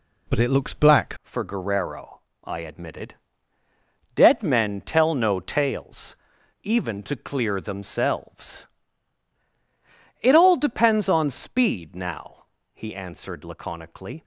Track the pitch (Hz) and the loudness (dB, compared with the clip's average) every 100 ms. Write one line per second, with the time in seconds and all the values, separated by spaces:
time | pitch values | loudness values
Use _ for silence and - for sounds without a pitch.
0 | _ _ _ 110 120 135 135 - 147 135 | _ _ _ 0 2 2 0 4 6 6
1 | - - - - 98 98 92 98 87 73 | 2 -14 -8 -6 -4 -4 0 0 0 -6
2 | - - _ _ - 85 82 80 87 76 | -14 -20 _ _ -8 -8 -8 -10 -12 -10
3 | 117 - _ _ _ _ _ _ _ _ | -14 -14 _ _ _ _ _ _ _ _
4 | _ - 196 262 180 123 107 101 - 160 | _ 6 6 6 0 2 0 -4 -2 0
5 | 160 147 113 95 - - 143 95 - - | 2 0 0 0 -2 -2 -2 -4 -10 -16
6 | - - _ _ _ _ 196 233 123 104 | -16 -18 _ _ _ _ -2 -2 -2 -6
7 | 101 139 - 143 110 98 90 98 98 - | -6 -8 -4 -2 -2 -2 -4 -8 -6 -2
8 | 135 101 - - - - - _ _ _ | -2 -2 -8 -20 -16 -16 -18 _ _ _
9 | _ _ _ _ _ _ _ _ _ _ | _ _ _ _ _ _ _ _ _ _
10 | _ _ 247 302 370 320 269 - 226 214 | _ _ 4 6 6 4 0 2 2 4
11 | 196 165 151 - - - 240 104 80 90 | 2 2 2 -2 -4 0 0 0 -8 -6
12 | 90 78 - - _ _ _ _ 110 92 | -6 -6 -12 -20 _ _ _ _ -10 -8
13 | 92 87 - 85 85 85 95 82 80 - | -10 -10 -10 -10 -10 -10 -8 -10 -12 -14
14 | 98 156 | -12 -12